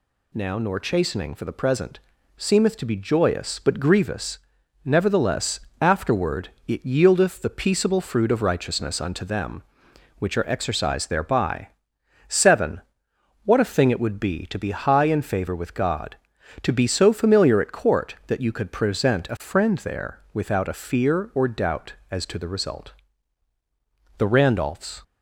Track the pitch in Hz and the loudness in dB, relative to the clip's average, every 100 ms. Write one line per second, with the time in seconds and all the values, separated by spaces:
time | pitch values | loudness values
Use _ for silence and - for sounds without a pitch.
0 | _ _ _ 110 95 98 113 92 - 175 | _ _ _ -8 -4 -4 -4 -4 -2 -2
1 | 175 110 76 85 80 - 131 131 90 - | 0 -4 -6 -8 -10 -4 -2 -2 -4 -14
2 | _ _ _ _ - 208 220 - 120 101 | _ _ _ _ 2 4 4 0 -4 -4
3 | 98 156 147 50 - - - - 139 202 | 0 2 2 0 -8 -2 -2 0 2 2
4 | 139 - - - _ _ _ _ 139 151 | 2 -6 -10 -14 _ _ _ _ 0 2
5 | 202 196 110 - - - - _ 165 190 | 4 2 2 0 -4 -8 -14 _ 2 2
6 | - 104 87 73 - _ - 117 131 135 | 2 0 0 -4 -8 _ -6 -6 -2 6
7 | 180 185 185 - - - 190 185 190 185 | 6 6 2 -2 -8 -2 -2 0 0 -2
8 | - 123 113 113 101 87 - - - - | 0 0 0 0 0 -2 -6 -6 -6 -6
9 | 87 92 95 107 65 78 _ _ _ _ | -6 -8 -4 -4 -4 -10 _ _ _ _
10 | _ _ 101 - - 123 - 110 80 73 | _ _ -4 -2 -2 -4 -4 -4 -2 -4
11 | - 80 78 131 85 - - _ _ _ | -4 -4 0 -2 -2 -6 -12 _ _ _
12 | _ _ _ - 190 151 80 95 _ _ | _ _ _ 2 4 4 0 -6 _ _
13 | _ _ _ _ - 247 247 - 135 117 | _ _ _ _ 2 2 4 4 4 2
14 | 113 101 101 80 - 101 101 - - 139 | -2 -2 -4 -4 -8 -6 -6 -4 2 2
15 | 151 156 - 98 92 87 85 - 92 76 | 4 0 0 -4 -2 -6 -8 -2 -2 -2
16 | - - _ _ - - - 123 123 - | -8 -16 _ _ -20 -4 -2 0 0 6
17 | 196 220 220 214 160 104 - - 233 117 | 4 6 4 6 6 4 0 -2 0 0
18 | - - - 113 120 110 98 - 107 95 | -2 -16 -6 -2 -2 -4 -8 -2 -2 0
19 | 135 98 - 120 - 190 220 185 - - | 0 0 -4 -12 -2 0 2 0 -4 -8
20 | - - _ 107 - 101 95 - - 127 | -10 -14 _ -8 -2 -2 -2 -8 -2 0
21 | 131 170 208 135 127 113 92 76 - - | 2 0 -2 -2 -2 -2 -2 -4 -8 -20
22 | _ 95 - 87 85 95 - 50 - - | _ -8 -6 -8 -8 -8 -8 -10 -16 -20
23 | _ _ _ _ _ _ _ _ _ _ | _ _ _ _ _ _ _ _ _ _
24 | _ - 104 123 139 101 73 82 - - | _ -4 2 4 4 2 -2 -8 -16 -18
25 | _ _ | _ _